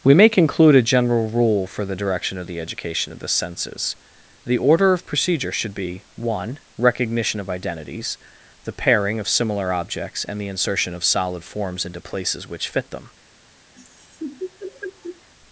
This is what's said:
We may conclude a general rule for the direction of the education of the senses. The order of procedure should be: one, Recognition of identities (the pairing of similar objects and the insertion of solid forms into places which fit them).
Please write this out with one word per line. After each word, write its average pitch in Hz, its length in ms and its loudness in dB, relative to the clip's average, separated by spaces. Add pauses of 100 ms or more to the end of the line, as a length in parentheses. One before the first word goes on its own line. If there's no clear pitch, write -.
We 139 120 8
may 208 140 8
conclude 160 460 6
a 131 60 10
general 120 480 2
rule 110 380 2
for 104 180 -4
the 95 100 -4
direction 95 440 -2
of 87 80 -8
the 85 120 -6
education 85 540 -6
of - 60 -14
the 90 80 -8
senses. - 680 -4 (500)
The 123 120 2
order 165 360 4
of 175 120 -2
procedure 143 460 -2
should 104 220 -6
be: 92 300 -6 (120)
one, 113 440 -4 (180)
Recognition 117 640 2
of 95 100 -8
identities 90 720 -6 (460)
(the 110 80 -6
pairing 107 440 0
of 104 100 -6
similar 101 460 0
objects 87 500 -6
and 104 160 -6
the 101 100 -6
insertion 95 440 -4
of 87 100 -6
solid 90 400 0
forms 92 400 -6
into 87 160 -8
places 95 480 -6
which - 220 -8
fit - 220 -4
them). - 180 -12 (2500)